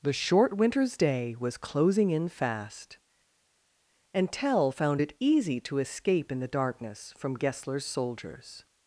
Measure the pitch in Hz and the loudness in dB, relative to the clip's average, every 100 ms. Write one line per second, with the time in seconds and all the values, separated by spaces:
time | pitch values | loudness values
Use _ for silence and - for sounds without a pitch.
0 | 143 135 - 185 254 202 226 269 262 - | 0 -2 4 6 6 4 2 4 0 2
1 | 156 131 120 117 123 - - 143 170 196 | 2 2 -4 -4 -4 -4 -4 2 4 4
2 | 202 156 170 - 127 110 104 - - - | 2 2 -2 -2 -2 -2 -8 -14 -20 -20
3 | _ _ _ _ _ _ _ _ _ _ | _ _ _ _ _ _ _ _ _ _
4 | _ 190 185 - 277 240 135 - 151 143 | _ -2 -2 -2 0 2 2 2 0 2
5 | 147 - 269 311 185 123 - 139 131 - | -2 0 2 4 2 -4 -2 -4 -2 -4
6 | - 180 - 131 127 143 131 120 113 104 | 0 0 0 -6 -4 0 -2 -2 -12 -12
7 | - - 135 127 139 127 - 139 - - | -18 -8 -6 -2 -2 -4 -6 -6 -4 -4
8 | 123 117 - - - - _ _ | -4 -6 -12 -14 -18 -20 _ _